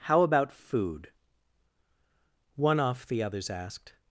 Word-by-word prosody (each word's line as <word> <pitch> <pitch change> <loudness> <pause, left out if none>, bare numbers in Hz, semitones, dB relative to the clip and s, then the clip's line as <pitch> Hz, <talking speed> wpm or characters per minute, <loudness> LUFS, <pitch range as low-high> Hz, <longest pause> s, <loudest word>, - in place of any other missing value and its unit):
"How 155 +3 +6
about 145 -5 +4
food?" 85 -7 -5 1.4
one 150 +1 +3
off 125 -2 -1
the 115 -3 -2
others 100 -2 -5
asked. 90 +2 -10
125 Hz, 115 wpm, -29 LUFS, 100-150 Hz, 1.4 s, How